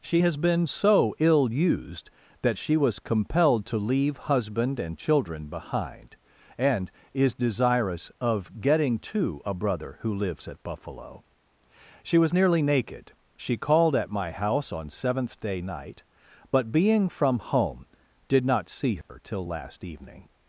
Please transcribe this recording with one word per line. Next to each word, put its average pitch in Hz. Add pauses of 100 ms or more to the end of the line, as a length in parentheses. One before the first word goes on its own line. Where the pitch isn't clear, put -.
She 170
has 175
been 170
so 175
ill 151
used, 123 (320)
that 117
she 156
was 135
compelled 120
to 117
leave 135
husband 120
and 85
children 85
behind, - (420)
and 113 (240)
is 135
desirous 117
of 110
getting 135
to 110
a 101
brother 87
who 110
lives 98
at -
Buffalo. - (800)
She -
was 165
nearly 175
naked. - (260)
She 120
called 156
at 104
my 98
house 104
on 80
seventh 127
day 98
night, 87 (480)
but 120
being 196
from 131
home, 76 (420)
did 135
not 127
see 120
her 76
till 92
last 80
evening. 73 (200)